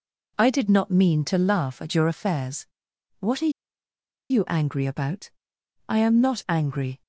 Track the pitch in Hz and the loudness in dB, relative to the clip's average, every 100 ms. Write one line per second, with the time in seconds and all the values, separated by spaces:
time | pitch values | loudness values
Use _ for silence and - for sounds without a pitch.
0 | _ _ _ - 240 269 202 202 - 185 | _ _ _ 0 2 2 2 2 4 2
1 | 185 156 147 185 185 202 135 - 156 165 | 4 2 0 0 0 0 -2 -6 -4 0
2 | 160 160 202 151 131 135 - _ _ _ | 0 -2 -4 -2 -4 -10 -16 _ _ _
3 | _ _ 190 262 320 - _ _ _ _ | _ _ -4 -2 -4 -4 _ _ _ _
4 | _ _ _ 254 - 165 147 139 135 139 | _ _ _ -2 0 0 0 -2 -4 -4
5 | 139 190 - _ _ _ _ _ - 220 | -6 -6 -12 _ _ _ _ _ -4 0
6 | 220 226 262 240 - 165 143 139 131 131 | 2 2 2 -2 -2 -2 0 -4 -6 -8